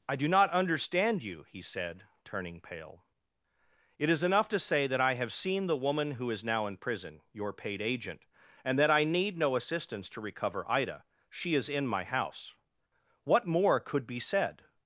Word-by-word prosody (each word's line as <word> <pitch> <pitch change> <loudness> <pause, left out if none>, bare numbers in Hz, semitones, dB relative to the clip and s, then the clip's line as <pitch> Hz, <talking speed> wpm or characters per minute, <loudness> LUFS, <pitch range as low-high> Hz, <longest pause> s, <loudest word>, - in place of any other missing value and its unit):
"I 130 - -1
do 140 +2 0
not 195 +3 +7
understand 180 +4 +2
you," 90 -8 -9
he - - -15
said, 85 +2 -7 0.2
turning 85 -3 -8
pale. - - -14 0.9
"It 150 - 0
is 165 0 +4
enough 200 +4 +4
to 205 -2 +1
say 145 -5 +2
that 130 -1 +1
I 130 0 +5
have 120 -2 -3
seen 190 0 0
the 165 - +1
woman 145 +2 0
who 125 -3 -4
is 110 -1 -5
now 110 -2 0
in 100 -2 -9
prison, 75 -3 -6
your 105 -2 -6
paid 100 0 -6
agent, 115 +1 -4 0.4
and 130 +1 +1
that 150 +1 +6
I 150 0 +7
need 180 +4 +1
no 145 -5 +2
assistance 125 - -4
to - - -11
recover - - -5
Ida. - - 0 0.3
She 170 -3 -2
is 140 +1 +2
in 140 -1 -1
my 115 - -1
house." - - -4 0.7
What - - +4
more 170 +4 +4
could 140 -5 -3
be 120 -1 -6
said? 195 +11 -1
140 Hz, 190 wpm, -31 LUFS, 115-170 Hz, 0.9 s, not